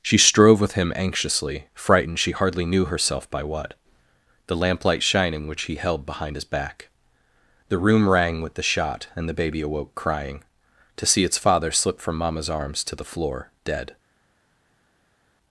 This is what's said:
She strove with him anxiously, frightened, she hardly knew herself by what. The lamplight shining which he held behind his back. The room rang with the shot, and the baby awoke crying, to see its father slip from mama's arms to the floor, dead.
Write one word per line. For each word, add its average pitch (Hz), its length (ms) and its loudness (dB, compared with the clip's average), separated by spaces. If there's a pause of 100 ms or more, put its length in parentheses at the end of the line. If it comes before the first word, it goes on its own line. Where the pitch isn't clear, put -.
She - 160 2
strove 107 420 8
with 101 140 0
him 87 220 0
anxiously, - 760 -4
frightened, 85 460 2
she - 120 0
hardly 90 340 0
knew 92 200 2
herself 76 440 -4
by 71 140 -6
what. 76 320 -8 (720)
The 90 80 -2
lamplight 90 480 0
shining 82 440 0
which 76 160 -8
he 80 120 -6
held 80 300 -4
behind 76 320 -8
his 73 80 -8
back. - 440 -8 (800)
The 95 100 0
room 107 300 4
rang 85 340 2
with 78 120 -10
the - 80 -6
shot, 76 520 -4
and 85 140 -6
the 80 60 -6
baby 78 260 -4
awoke 73 340 -6
crying, 71 480 -6 (540)
to - 100 -6
see - 180 4
its - 140 -2
father 82 320 2
slip - 300 -2
from 82 160 -4
mama's 80 340 -4
arms 76 340 -6
to - 120 -10
the 76 80 -12
floor, 69 460 -8 (140)
dead. - 300 -6 (1600)